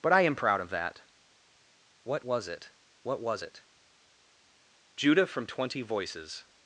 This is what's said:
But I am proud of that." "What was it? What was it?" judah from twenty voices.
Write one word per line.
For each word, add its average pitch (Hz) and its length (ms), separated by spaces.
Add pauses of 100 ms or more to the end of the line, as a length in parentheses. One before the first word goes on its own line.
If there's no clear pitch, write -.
But 156 120
I 190 80
am 156 140
proud 104 260
of 90 100
that." 85 320 (1000)
"What 131 220
was 120 240
it? - 240 (320)
What 123 160
was 113 240
it?" - 220 (1300)
judah 156 300
from 120 220
twenty 131 340
voices. 95 640 (200)